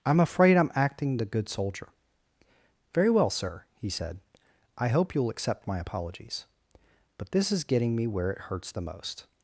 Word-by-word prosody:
"I'm 145 +5 +5
afraid 180 +2 +7
I'm 165 -4 +5
acting 140 -1 +1
the 115 - -1
good 110 +1 -3
soldier 100 -3 -5 1.0
very 180 +7 +5
well, 220 -3 +5
sir," 95 -2 -5
he 105 - -5
said. 85 -1 -5 0.6
"I 125 0 0
hope 170 +9 +2
you'll 130 -6 +1
accept 110 - -4
my 95 -2 -2
apologies. 85 0 -7 0.7
But - - -11
this 195 +2 +2
is 185 -6 +1
getting 120 -4 +1
me 115 0 0
where 95 -3 -2
it - - -10
hurts 95 0 -6
the - - -7
most." 80 -2 -9
115 Hz, 180 wpm, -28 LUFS, 95-155 Hz, 1.0 s, afraid